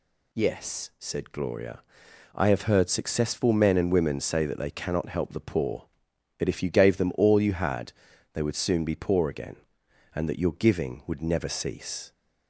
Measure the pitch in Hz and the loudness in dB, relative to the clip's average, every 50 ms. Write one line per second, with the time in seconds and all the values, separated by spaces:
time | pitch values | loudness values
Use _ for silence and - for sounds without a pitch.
0 | _ _ _ _ _ _ _ 113 107 95 87 - - - - - - - _ _ | _ _ _ _ _ _ _ 0 0 0 0 -2 -10 -10 -10 -10 -12 -14 _ _
1 | - - - 71 - - - 73 71 64 58 55 58 58 57 - _ _ _ - | -14 -8 -8 -8 -8 -8 -6 -6 -4 -4 -4 -6 -8 -10 -10 -14 _ _ _ -20
2 | - - - - - _ _ - 92 104 101 92 - - 107 95 90 - - - | -20 -20 -20 -20 -20 _ _ 2 4 4 4 4 4 2 4 4 4 2 0 -4
3 | - - - - 117 - - - - 120 110 107 104 101 92 90 87 87 90 90 | -4 -4 -2 -2 -2 -2 -2 0 2 2 4 6 6 6 6 4 2 4 4 4
4 | 82 76 71 69 - - - 80 78 73 - - 71 73 - - - 92 87 87 | 4 2 -2 -2 -4 -2 -2 -2 -2 -2 -4 -4 -6 -8 -6 -8 -6 -2 -2 -2
5 | - - - 87 73 - - 76 - - - 82 71 64 55 - - _ _ _ | -4 -4 -4 -4 -4 -4 -6 -12 -12 -2 -2 -2 -2 0 -4 -8 -12 _ _ _
6 | _ _ _ _ _ _ _ _ 87 85 87 - 95 90 - 104 95 98 92 - | _ _ _ _ _ _ _ _ -2 -2 -2 -2 -4 2 4 6 6 6 6 4
7 | 92 90 - - 101 107 107 104 104 104 90 85 92 76 64 60 58 - _ _ | -2 -2 2 4 4 6 6 4 4 0 0 0 -2 -4 -4 -6 -8 -12 _ _
8 | _ _ - _ _ _ _ 80 76 76 73 - - - 92 82 80 78 80 - | _ _ -20 _ _ _ _ -4 -4 -4 -4 -4 -2 0 0 0 0 -2 -4 -6
9 | - - 98 90 80 73 69 - 58 - - - _ _ _ _ _ _ _ _ | -2 0 0 2 2 0 -4 -8 -12 -12 -14 -18 _ _ _ _ _ _ _ _
10 | _ _ _ 80 80 80 69 - 87 87 78 _ - 113 98 87 73 65 62 71 | _ _ _ -4 -4 -4 -2 0 -2 -2 -2 _ 2 2 2 2 -4 -6 -8 -12
11 | - - 80 71 78 82 85 78 - 73 - - - 69 58 - - - - - | -8 -8 -8 -4 -2 -2 -2 -2 -2 -4 -8 -6 -6 -8 -8 -8 -12 -12 -12 -12
12 | - - _ _ _ _ _ _ _ | -14 -18 _ _ _ _ _ _ _